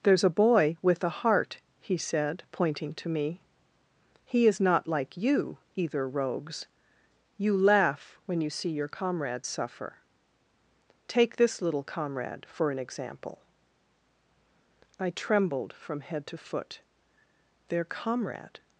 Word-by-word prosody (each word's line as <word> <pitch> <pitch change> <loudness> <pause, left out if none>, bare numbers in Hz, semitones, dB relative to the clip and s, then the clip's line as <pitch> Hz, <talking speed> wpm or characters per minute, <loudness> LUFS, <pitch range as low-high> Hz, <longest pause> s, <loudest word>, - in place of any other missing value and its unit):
"There's 190 -2 +7
a 190 - +8
boy 205 -5 +6
with 180 -1 +3
a 175 - +3
heart," 215 +6 +2 0.2
he 190 - -1
said, 155 -1 -2
pointing 155 -3 -2
to 170 - -7
me; 155 +2 -2 0.9
"he 240 -2 +4
is 205 -3 +5
not 180 -5 +4
like 150 -3 -2
you 250 +10 +1 0.2
either 150 -7 -2
rogues; 140 +3 -4 0.7
you 205 0 +2
laugh 195 -7 +4
when 175 -3 -1
you 155 - -1
see 150 +4 -3
your 150 -2 -2
comrades 150 -8 -3
suffer. - - -6 1.1
Take 235 0 +3
this 235 -3 +4
little 160 -5 -1
comrade 140 -4 -6
for 155 -4 0
an 135 - -4
example." 130 - -9 1.6
I 185 -2 -1
trembled 190 -6 0
from 150 -3 -8
head 150 +1 -7
to - - -10
foot. - - -8 0.9
Their 170 0 0
comrade! 230 +6 -5
170 Hz, 130 wpm, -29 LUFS, 150-195 Hz, 1.6 s, a